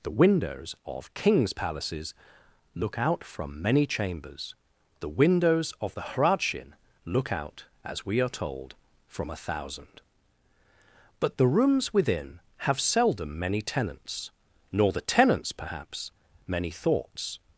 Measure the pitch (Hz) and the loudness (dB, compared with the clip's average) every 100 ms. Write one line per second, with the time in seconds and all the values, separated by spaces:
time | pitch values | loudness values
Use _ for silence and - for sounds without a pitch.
0 | - 90 185 190 82 67 82 - - 64 | -4 4 6 6 0 -6 -12 -12 -10 -10
1 | - - 202 202 104 - 90 76 - 80 | -10 0 4 4 2 -2 -4 -4 -6 -8
2 | 78 - - - _ _ _ - - - | -10 -16 -20 -20 _ _ _ -6 -4 0
3 | 131 170 - - 73 73 95 139 143 - | -2 -2 -6 -10 -8 -2 2 2 2 -2
4 | 98 85 71 69 - - _ _ _ _ | -4 -4 -10 -14 -16 -18 _ _ _ _
5 | 76 80 160 180 170 165 160 - 101 - | -8 4 4 6 4 2 -2 -6 -8 -6
6 | - - 156 190 - 67 65 - _ _ | -8 0 2 2 -2 -6 -12 -20 _ _
7 | - 107 131 87 73 - - _ - 95 | -2 -2 0 -4 -4 -12 -20 _ -10 -8
8 | - 110 127 - 78 67 65 - _ _ | -2 0 0 -2 -6 -6 -12 -18 _ _
9 | _ - 76 80 - 76 71 - - - | _ -8 -6 -6 -6 -6 -6 -12 -16 -20
10 | _ _ _ _ _ _ _ _ _ _ | _ _ _ _ _ _ _ _ _ _
11 | _ _ 147 - 127 165 277 269 - 208 | _ _ -4 4 4 6 4 4 2 0
12 | 139 85 69 76 _ _ - 139 - 226 | 2 0 -4 -14 _ _ -2 0 2 4
13 | 240 104 76 78 90 104 - - 104 67 | 2 2 -4 -2 -2 -2 -2 -2 -2 -6
14 | - - - _ _ _ _ 98 104 92 | -12 -12 -12 _ _ _ _ 4 4 4
15 | - - 262 98 - - 78 78 - - | 0 4 6 4 -2 -10 -10 -10 -12 -14
16 | - _ _ _ - 90 87 - 165 117 | -14 _ _ _ -4 -2 -2 -2 0 0
17 | - - - - _ | -2 -10 -10 -12 _